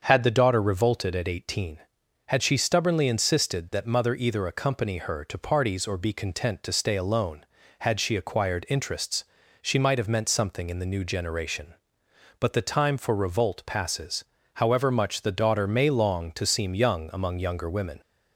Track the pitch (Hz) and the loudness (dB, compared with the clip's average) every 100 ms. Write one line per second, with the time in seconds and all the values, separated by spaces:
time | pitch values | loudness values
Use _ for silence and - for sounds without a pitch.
0 | - 135 120 113 127 120 101 95 117 120 | 6 6 6 6 6 6 2 2 2 2
1 | 95 87 90 87 - - 87 78 - _ | -2 -2 -2 -6 -6 -6 -6 -8 -20 _
2 | _ _ - 135 - 135 - 175 175 165 | _ _ -2 0 2 2 4 2 4 2
3 | 135 113 - 151 - 92 85 101 107 123 | 2 2 2 2 0 -4 -4 -4 0 0
4 | 120 131 120 107 90 - 139 131 107 90 | 2 0 0 0 -4 -2 -4 -2 -4 -4
5 | - 78 73 - - 151 120 92 - 95 | -6 -8 -8 -12 -2 0 2 -2 -4 -2
6 | 107 - 101 - 123 95 - - - 98 | -4 -4 -6 -2 -4 -4 -4 -2 0 -2
7 | 92 113 92 76 - _ - _ 120 107 | 0 0 -2 -6 -18 _ -20 _ -2 0
8 | - 104 - 110 98 87 - 139 - 82 | 0 -2 0 0 0 -2 -2 -4 -2 -6
9 | - - - _ _ _ - 139 135 131 | -4 -6 -8 _ _ _ 0 2 4 2
10 | 104 113 107 - 104 - 87 87 90 98 | 0 0 0 0 0 -4 -6 -4 -2 -2
11 | 87 92 85 82 78 - 76 - _ _ | -2 -4 -2 -4 -4 -8 -10 -20 _ _
12 | _ _ - _ 123 123 - 151 147 139 | _ _ -20 _ 0 0 0 0 2 0
13 | - 104 95 90 113 - - 107 90 - | 0 0 0 2 0 -2 -6 -4 -4 -6
14 | 76 - - _ _ - 113 123 135 120 | -6 -10 -10 _ _ 0 2 4 2 2
15 | 101 - 107 95 110 107 98 113 147 127 | 0 -2 -4 2 2 2 0 2 2 4
16 | 107 87 85 - 101 - 95 92 120 87 | 2 0 -4 -4 -2 0 -2 2 2 2
17 | 80 98 92 90 90 90 85 101 92 - | -4 -4 -2 -2 -2 -2 -4 -4 -4 -8
18 | _ _ _ | _ _ _